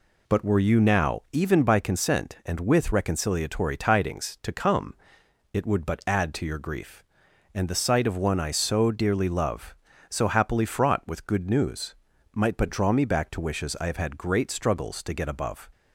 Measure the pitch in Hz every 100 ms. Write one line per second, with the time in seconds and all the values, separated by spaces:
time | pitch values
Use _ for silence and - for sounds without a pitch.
0 | _ _ _ 104 101 101 98 113 107 104
1 | 76 57 _ 139 190 180 120 107 - 92
2 | - 113 - - - 85 90 165 - 104
3 | - 82 110 90 78 - 82 69 - 107
4 | 82 50 - - - - 202 185 - -
5 | _ _ _ _ _ 101 107 101 78 82
6 | - 101 85 - 82 76 76 73 - -
7 | _ _ _ _ _ 101 90 90 - 123
8 | 120 92 98 92 78 - - 104 113 110
9 | 107 98 92 87 76 57 - - _ -
10 | _ - 107 110 - 117 110 - 135 107
11 | - 82 - 101 90 127 87 - - -
12 | _ _ _ 107 110 - 101 - 98 123
13 | 127 85 78 - 80 73 76 - 85 85
14 | 80 73 90 98 131 - 120 87 58 -
15 | - 73 73 69 64 50 - _ _